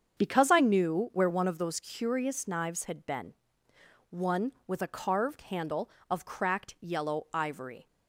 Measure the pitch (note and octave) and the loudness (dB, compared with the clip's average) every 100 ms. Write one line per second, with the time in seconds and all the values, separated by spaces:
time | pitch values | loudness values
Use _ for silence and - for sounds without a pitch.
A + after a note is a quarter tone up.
0 | _ _ G3+ B3+ C4+ E4+ B3+ G3 E3+ D#3+ | _ _ 2 4 6 8 8 6 4 0
1 | A#3 F3+ F3+ F3 F#3 E3 E3+ D#3+ - - | 0 2 2 2 0 0 -4 -4 -10 -6
2 | A#3 B3+ B3+ C4 - E3+ E3 E3+ - D#3+ | -2 0 -2 -4 -4 -4 -4 -6 -8 -8
3 | - C3+ F2+ - _ _ _ _ - _ | -6 -6 -8 -18 _ _ _ _ -20 _
4 | _ F3 F3+ F3+ A#3+ _ - F#3+ F#3 - | _ -2 0 0 -2 _ -8 -6 -6 -4
5 | - F#3+ B3+ D4+ - F#3 D#3+ D#3 G3+ _ | -2 0 0 -6 -8 -6 -4 -4 -6 _
6 | _ F3+ - - F#3+ G3 - - E3+ E3+ | _ -6 -6 -4 -2 -2 -6 -16 -6 -4
7 | D3+ D3+ - E3 D#3 D3 B2+ A#2 _ _ | -2 -4 -4 -2 -2 -4 -12 -14 _ _